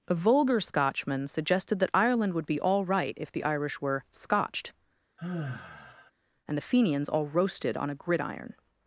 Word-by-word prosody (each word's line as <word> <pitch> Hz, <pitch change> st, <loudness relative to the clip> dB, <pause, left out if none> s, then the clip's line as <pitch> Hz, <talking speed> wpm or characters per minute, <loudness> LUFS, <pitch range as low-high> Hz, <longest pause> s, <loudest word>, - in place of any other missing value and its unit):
A 180 Hz, -, +2 dB
vulgar 245 Hz, -, +5 dB
Scotchman 140 Hz, -4 st, -1 dB
suggested 180 Hz, +8 st, 0 dB
that 190 Hz, -, +2 dB
Ireland 230 Hz, -5 st, +4 dB
would 165 Hz, -3 st, -3 dB
be 150 Hz, -1 st, -1 dB
all 195 Hz, +4 st, +2 dB
right 190 Hz, 0 st, 0 dB
if 155 Hz, -, -9 dB
the -, -, -5 dB
Irish 145 Hz, -1 st, -2 dB
were 135 Hz, -2 st, -1 dB
"Scotched," -, -, -2 dB, 1.8 s
and 150 Hz, -, -2 dB
the 145 Hz, -, -4 dB
Fenians 155 Hz, -, +3 dB
all 155 Hz, -1 st, 0 dB
roasted 175 Hz, +5 st, 0 dB
on 145 Hz, -, -3 dB
a -, -, -5 dB
gridiron. 165 Hz, +1 st, -3 dB
165 Hz, 155 wpm, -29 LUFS, 145-195 Hz, 1.8 s, vulgar